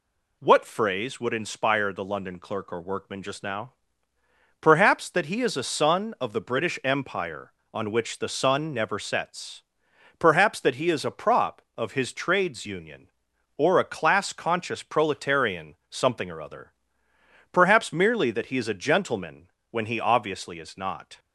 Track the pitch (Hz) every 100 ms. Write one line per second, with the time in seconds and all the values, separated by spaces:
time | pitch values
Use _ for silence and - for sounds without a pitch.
0 | _ _ _ _ 135 269 - - 107 95
1 | 123 - 120 113 104 - 117 110 101 95
2 | 98 101 92 90 - 101 - 87 85 98
3 | _ 98 95 - 101 98 127 _ _ _
4 | _ _ _ _ _ _ 160 156 220 -
5 | - 180 151 214 233 147 117 - 151 180
6 | 220 - 123 110 95 127 170 - 131 139
7 | 131 104 85 73 69 _ _ 107 107 117
8 | 113 - 110 - 135 135 160 123 107 101
9 | - 110 80 - - - _ _ _ _
10 | - _ 165 156 214 - 151 127 170 151
11 | 123 - - 233 90 - _ - 113 135
12 | 123 - - 196 185 110 104 92 80 69
13 | 58 _ _ _ _ - 160 165 - -
14 | 160 190 - - 160 180 - - - 156
15 | 151 139 - 139 117 90 78 - _ -
16 | 131 117 90 80 76 71 - _ _ _
17 | _ _ _ _ _ 175 180 226 - 156
18 | 202 233 131 107 - 131 113 95 117 170
19 | 185 110 82 71 85 _ _ 117 110 113
20 | 104 120 107 92 - 85 80 - 95 76
21 | 55 - _